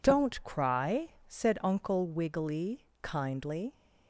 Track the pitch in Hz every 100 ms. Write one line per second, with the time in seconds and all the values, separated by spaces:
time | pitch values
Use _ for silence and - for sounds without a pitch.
0 | - 277 269 - - - 131 127 139 247
1 | 330 - - - 226 202 190 196 - 185
2 | 180 160 165 160 156 151 180 254 _ _
3 | - 160 135 135 147 156 233 _ _ _